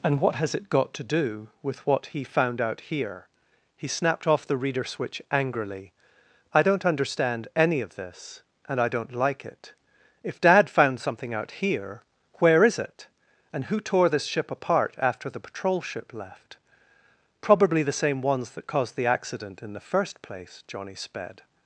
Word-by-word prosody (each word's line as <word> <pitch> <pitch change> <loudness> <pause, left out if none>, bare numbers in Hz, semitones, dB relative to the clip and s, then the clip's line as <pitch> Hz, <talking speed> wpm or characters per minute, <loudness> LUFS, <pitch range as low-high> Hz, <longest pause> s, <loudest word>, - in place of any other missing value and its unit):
"And 145 -4 +2
what - - +2
has 155 0 -2
it 200 - -7
got 135 -3 +1
to 145 - -8
do 110 -9 -2
with 135 -3 -7
what 140 -1 +1
he 145 -4 -7
found 125 0 0
out 115 -2 -2
here?" 100 - -6 0.5
He - - -8
snapped 165 -1 0
off 155 -2 +2
the 140 - 0
reader 130 0 -2
switch - - -7
angrily. 110 -9 -3 0.6
"I 155 - +8
don't 195 0 +2
understand 125 -7 -1
any 160 -3 +4
of 100 -8 -10
this, 90 -1 -13 0.3
and 135 -3 -1
I 120 - +3
don't 120 0 -5
like 135 +3 -1
it. - - -16 0.5
If - - -8
Dad 180 +4 +8
found 140 -6 +5
something 115 0 -6
out 105 - -6
here, 105 - -3 0.4
where 165 -1 +7
is 235 - +5
it? - - -9 0.4
And 140 -4 -5
who 215 +2 -2
tore 185 -4 +3
this 150 -5 0
ship - - -3
apart - - 0
after - - -1
the - - -11
Patrol 185 -2 -3
ship - - -9
left?" - - -15 0.8
"Probably 195 -7 +5
the 140 - -1
same 140 -2 0
ones 130 -4 -1
that - - -14
caused 130 -6 -2
the 125 - -1
'accident' 105 -5 -3
in 110 -3 -12
the 105 - -10
first 185 - -3
place," 90 -3 -15
Johnny 100 0 -11
sped. - - -11
135 Hz, 180 wpm, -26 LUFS, 115-160 Hz, 0.8 s, I